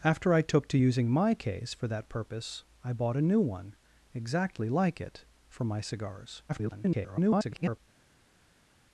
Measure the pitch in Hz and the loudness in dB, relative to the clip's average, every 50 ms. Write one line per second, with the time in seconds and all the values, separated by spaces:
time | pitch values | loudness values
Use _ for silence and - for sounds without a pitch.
0 | - 156 160 - - 185 170 160 160 - - 147 - - - 139 127 127 123 131 | 4 2 2 4 4 4 4 4 4 4 4 2 4 4 4 4 6 6 4 4
1 | 120 113 123 156 196 226 226 - - 110 92 90 120 - - - - 113 113 107 | 2 2 4 4 4 2 0 0 -2 -6 -6 -6 -8 -10 -8 -6 -6 -4 -4 -6
2 | - _ - 117 107 _ 113 113 113 - - - - _ _ _ - 123 123 113 | -8 _ -6 -6 -6 _ -8 -10 -10 -10 -14 -14 -16 _ _ _ -8 -6 -4 -2
3 | 123 117 120 143 151 170 202 226 202 123 95 90 95 101 107 _ _ _ _ _ | -2 0 2 2 2 4 4 4 2 2 -2 -6 -10 -14 -18 _ _ _ _ _
4 | _ _ - 127 117 117 135 175 190 185 - - 110 110 127 170 190 175 - - | _ _ -10 -8 -6 -2 -2 -2 -2 -2 -4 -4 -2 0 0 2 2 0 0 -2
5 | - - _ - - _ _ _ _ _ - - 123 110 104 107 104 - 120 104 | -12 -12 _ -20 -20 _ _ _ _ _ -8 -4 -4 -2 -2 -4 -4 -6 -8 -8
6 | 107 98 101 98 107 - - - _ - 151 - 107 110 - 101 - 190 160 110 | -8 -10 -10 -12 -16 -18 -18 -20 _ -8 -6 -4 -4 -4 -4 -2 -2 0 0 0
7 | 95 - - - 180 208 214 196 214 - - - - - - _ _ _ _ _ | -2 -4 -2 0 2 2 2 2 0 -2 -6 -4 -4 -4 -4 _ _ _ _ _
8 | _ _ _ _ _ _ _ _ _ _ _ _ _ _ _ _ _ _ | _ _ _ _ _ _ _ _ _ _ _ _ _ _ _ _ _ _